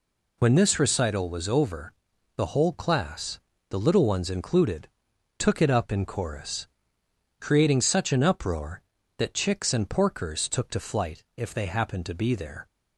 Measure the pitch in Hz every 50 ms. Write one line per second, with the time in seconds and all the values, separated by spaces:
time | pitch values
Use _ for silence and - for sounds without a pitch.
0 | _ _ _ _ _ _ _ _ 123 117 127 165 202 196 - - 147 120 - -
1 | 131 110 101 98 90 87 85 85 85 98 113 147 151 107 85 76 - - _ _
2 | _ _ _ _ _ _ _ - 104 - - 139 156 175 170 - - - 165 135
3 | 85 71 73 - - - - - _ _ _ _ _ _ - 98 101 147 - 208
4 | 151 107 98 92 90 87 92 92 - - - 180 170 113 82 73 - _ _ _
5 | _ _ _ _ _ _ _ _ - 214 202 - 170 139 131 120 - - 107 101
6 | 95 - - - 90 80 76 73 73 - - - - _ _ _ _ _ _ _
7 | _ _ _ _ _ _ _ _ - - 147 147 156 151 139 127 - - - 190
8 | 185 - 143 127 131 180 185 _ - 98 85 78 73 76 87 - _ _ _ _
9 | _ _ _ - 113 - _ - - 196 202 - - - - 117 101 - - -
10 | 196 196 - - 90 80 78 - - - - - 123 _ - 104 - - - 110
11 | 92 80 78 - _ _ _ - 117 - - 113 104 90 87 113 110 - - 92
12 | 85 - 82 85 107 120 127 95 80 73 - - - _ _ _ _ _ _